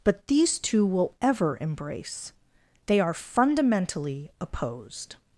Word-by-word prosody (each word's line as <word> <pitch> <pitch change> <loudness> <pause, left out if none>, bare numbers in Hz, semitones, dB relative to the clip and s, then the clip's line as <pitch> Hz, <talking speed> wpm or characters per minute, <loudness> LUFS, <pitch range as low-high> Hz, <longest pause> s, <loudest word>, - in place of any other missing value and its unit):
But 200 -1 0
these 325 +4 +4
two 215 -3 +2
will 185 -2 0
ever 220 - +1
embrace: 150 -1 -8 0.5
they 205 -2 +5
are 170 -3 +1
fundamentally 190 - 0
opposed. 120 - -9
190 Hz, 110 wpm, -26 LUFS, 150-240 Hz, 0.5 s, they